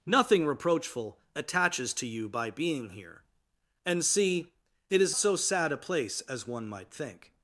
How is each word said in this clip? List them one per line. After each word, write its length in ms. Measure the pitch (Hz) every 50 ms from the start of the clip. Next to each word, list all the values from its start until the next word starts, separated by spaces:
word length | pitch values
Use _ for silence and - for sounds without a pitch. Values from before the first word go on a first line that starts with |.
| _
Nothing 400 | 160 214 262 240 - 220 180 160
reproachful 720 | 147 135 - - 170 170 156 - - - 123 113 104 - _ _ _ _
attaches 580 | 147 143 - - 180 180 175 - - 127 113 -
to 120 | - -
you 200 | 117 113 113 110
by 220 | 104 104 117 117 110
being 400 | 95 - 165 170 156 135 117 98
here. 320 | 87 104 90 82 - - _ _ _ _ _ _ _ _ _ _ _ _ _
And 180 | 180 175 175 160
see, 480 | - - 202 202 185 180 175 165 - _ _ _ _ _ _ _ _
it 120 | 190 190
is 140 | 190 170 -
so 200 | - - 208 190
sad 360 | 165 - - 196 180 165 156
a 60 | 143
place 440 | - - - 185 160 123 98 - -
as 240 | - - 135 120 -
one 220 | 120 120 117 113
might 240 | 107 104 98 92 _
think. 400 | - - 151 120 92 - - _ _ _